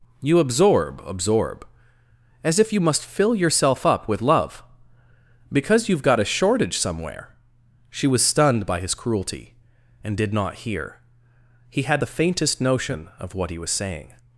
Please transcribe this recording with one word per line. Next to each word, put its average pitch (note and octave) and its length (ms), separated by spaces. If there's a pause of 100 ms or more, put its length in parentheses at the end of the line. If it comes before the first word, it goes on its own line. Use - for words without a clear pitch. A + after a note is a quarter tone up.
(200)
You D#3+ 180
absorb, B2 640
absorb, F#2+ 600 (800)
as E3 160
if G#3+ 140
you G#3 60
must D#3+ 260
fill A3 300
yourself D#3 500
up C#3 220
with G#2 140
love, A#2+ 420 (880)
because G#3+ 380
you've D#3+ 140
got B2 160
a G#2 60
shortage F#3 520
somewhere." E2 580 (540)
She - 180
was B2+ 180
stunned B2+ 400
by F2 140
his F#2 160
cruelty, F#2+ 600 (480)
and G#2 140
did G#2+ 160
not F#2+ 220
hear. - 460 (680)
He C#3 140
had D3 200
the D3+ 60
faintest E3 540
notion B2+ 500 (100)
of F2+ 140
what F2+ 160
he E2+ 80
was E2 140
saying. F#2 420 (240)